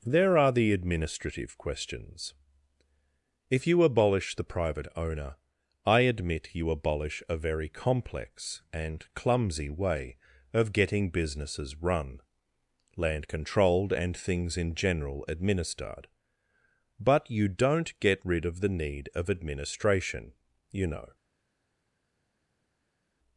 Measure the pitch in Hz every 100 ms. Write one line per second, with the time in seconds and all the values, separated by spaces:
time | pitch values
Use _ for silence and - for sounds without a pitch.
0 | 117 156 190 170 139 123 110 98 90 85
1 | 78 - 78 - 60 - - 69 - 60
2 | 52 - - _ _ _ _ _ _ _
3 | _ _ _ _ _ 131 160 175 165 117
4 | 104 98 - - 87 90 82 76 73 -
5 | 82 78 71 - _ _ _ _ - 113
6 | 127 110 87 78 - 85 80 80 80 76
7 | 76 - - 82 80 78 78 - 123 127
8 | - 73 57 - - - _ 82 80 80
9 | - - 127 123 110 78 71 78 95 76
10 | 62 - _ - _ 113 113 104 98 104
11 | 95 87 78 71 71 - 71 76 85 87
12 | 69 65 _ _ _ _ _ _ _ -
13 | 82 78 76 78 76 - 95 90 98 85
14 | 90 87 - 87 87 90 85 80 98 82
15 | 71 69 - 78 95 95 80 - 52 -
16 | - _ _ _ _ _ _ _ _ _
17 | 110 151 - 110 101 90 127 160 160 -
18 | 101 95 92 85 85 85 101 90 76 71
19 | 67 - 87 92 80 71 71 - 107 98
20 | - - 55 _ _ _ _ 98 90 76
21 | 55 _ _ _ _ _ _ _ _ _
22 | _ _ _ _ _ _ _ _ _ _
23 | _ _ _